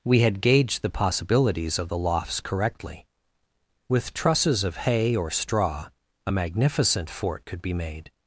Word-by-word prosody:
We 125 -1 +5
had 105 -4 +2
gauged 125 0 +4
the 105 - -2
possibilities 95 - +1
of 85 -2 -6
the - - -4
lofts 85 -2 -1
correctly. - - -5 0.8
With 125 -2 0
trusses 160 - +2
of 90 -4 -4
hay 115 -1 +1
or 85 -8 -2
straw, 80 - -1 0.4
a 95 - -3
magnificent 95 - +1
fort - - -6
could 90 - -10
be 90 0 -5
made. 80 -2 -8
95 Hz, 155 wpm, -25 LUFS, 85-120 Hz, 0.8 s, We